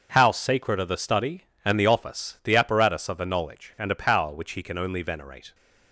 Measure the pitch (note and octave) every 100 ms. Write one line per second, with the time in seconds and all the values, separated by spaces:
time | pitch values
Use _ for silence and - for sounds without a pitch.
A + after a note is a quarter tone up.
0 | _ C3 A#2+ - - C3 - G2 F2+ F2+
1 | - G#2+ B2+ F3+ _ _ G2+ G#2 G2+ A#2
2 | - - - - - A2 A#2+ A2 A2 E2
3 | - F2 F2+ F2+ D#2 - - - G#2 G2
4 | - G#2+ D#2 D2 E2 - - F2 F#2 F#2
5 | F2 D#2 C#2 C2 - _ _ _ _